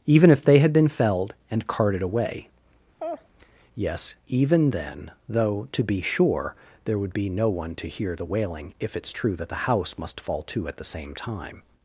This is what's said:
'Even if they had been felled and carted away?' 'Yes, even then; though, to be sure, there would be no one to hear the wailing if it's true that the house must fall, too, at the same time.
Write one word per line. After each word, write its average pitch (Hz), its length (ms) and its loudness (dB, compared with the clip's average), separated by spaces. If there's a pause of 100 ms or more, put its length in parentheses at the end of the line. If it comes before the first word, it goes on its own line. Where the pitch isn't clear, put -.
'Even 156 260 8
if 135 120 6
they 143 160 8
had 156 140 4
been 156 140 6
felled 101 460 0 (160)
and 113 180 -2
carted 98 360 0
away?' 101 460 -4 (1300)
'Yes, 85 400 -4 (120)
even 143 440 2
then; 73 400 -8 (160)
though, 110 440 -2
to 127 120 -2
be 101 160 -2
sure, 85 560 -2 (280)
there 107 140 -2
would 98 160 -6
be 101 160 -2
no 107 200 0
one 82 260 -6
to - 120 -10
hear 90 280 -6
the 85 100 -8
wailing 82 540 -6
if 107 160 -8
it's - 160 -2
true 101 240 -2
that 82 140 -10
the - 180 -6
house 107 320 0
must 82 220 -8
fall, 76 220 -6
too, 87 260 -6
at 71 100 -10
the - 60 -12
same 71 300 -4
time. 82 500 -12 (200)